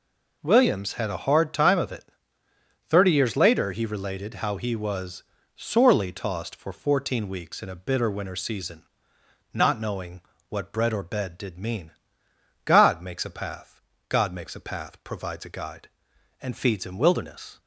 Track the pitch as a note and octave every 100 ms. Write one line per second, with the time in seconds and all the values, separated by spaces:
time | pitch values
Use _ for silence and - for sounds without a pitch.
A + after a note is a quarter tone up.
0 | _ _ _ _ C#3+ A3 A#3 G2 G2+ -
1 | G#2+ F#2+ - D3+ D3+ - D#3 F#3+ A2+ F#2
2 | _ _ _ _ _ _ _ _ _ E3+
3 | F#3+ D3+ B2 C3+ F#3+ G#3+ G2+ F#2+ A2+ G#2
4 | G2 F#2+ G2+ G#2 G#2+ G2+ A#2+ A2+ G#2 F#2+
5 | F#2 - _ _ _ _ - A3+ C4 C#3
6 | F#2+ F2+ G#2+ F2 E2+ - - - - C#3
7 | C#3 B2 G2+ F#2+ E2+ - F#2+ F#2 - C3
8 | A#2 G2+ G2 F#2 - G#2 F2+ D#2+ _ _
9 | _ _ _ _ _ - - A2+ A2 G2
10 | F2+ F2+ _ _ _ G#2 F2+ A2+ A#2 A2
11 | E2+ G#2 F#2 E2+ G2 E2+ A2 A2 D#2+ _
12 | _ _ _ _ _ _ - F3+ F#3 F2
13 | F2+ F2 G2 - F2+ E2 - _ _ _
14 | _ B2 G2+ F2+ E2 G#2 - F2+ D#2 -
15 | - F2+ F2+ E2+ F2 F#2 D#2+ E2 - _
16 | _ _ _ _ C3 A#2 B2+ G#2 - F#2
17 | D#3 D3 E2 - - -